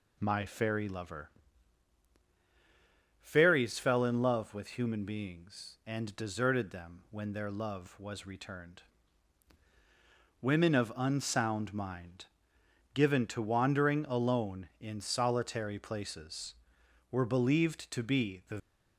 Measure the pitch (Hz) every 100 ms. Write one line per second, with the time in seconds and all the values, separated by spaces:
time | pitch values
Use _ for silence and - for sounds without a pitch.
0 | _ _ 104 101 98 - 110 107 104 92
1 | 87 80 73 _ _ _ _ _ _ _
2 | _ _ _ _ _ _ _ _ _ _
3 | _ _ - 151 175 156 117 - 139 123
4 | 120 120 123 120 104 104 - - 120 110
5 | 101 107 101 85 85 - - - - 110
6 | 110 - 110 92 127 131 95 90 85 87
7 | - 104 104 104 104 101 110 98 90 -
8 | 101 101 95 92 - 92 87 87 - _
9 | _ _ _ _ _ - _ _ _ _
10 | _ _ _ _ 123 156 170 135 110 123
11 | 131 139 - 131 113 107 104 104 95 87
12 | 87 92 - _ _ _ _ _ _ -
13 | 147 139 110 - 107 117 135 143 143 147
14 | 151 123 120 123 104 95 90 _ 113 107
15 | - - 123 120 117 120 104 101 - 107
16 | 101 - 80 - - - _ _ _ _
17 | _ 120 120 131 123 156 165 156 - -
18 | 117 135 107 92 _ 104 _ _ _